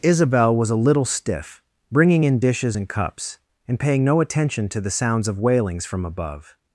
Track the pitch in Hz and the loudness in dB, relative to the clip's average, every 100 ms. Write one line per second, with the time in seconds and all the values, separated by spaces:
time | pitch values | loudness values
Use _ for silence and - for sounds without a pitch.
0 | 165 170 151 123 113 117 110 113 123 147 | 2 2 2 4 4 2 0 2 2 2
1 | 123 - - 80 - - _ _ _ 131 | 0 -4 -4 -6 -8 -20 _ _ _ 2
2 | 170 170 147 127 127 123 123 107 98 - | 4 4 2 2 2 0 -2 -4 -6 -4
3 | 87 - - - _ _ - 123 143 135 | -6 -6 -16 -16 _ _ -8 -4 0 2
4 | 135 160 156 156 147 - 101 110 98 - | 2 2 0 -2 -2 -2 -4 -4 -6 -4
5 | 120 113 107 98 120 123 101 87 - 92 | 0 0 -2 -2 0 2 0 -6 -6 -6
6 | 87 82 80 73 - _ _ | -6 -6 -8 -10 -18 _ _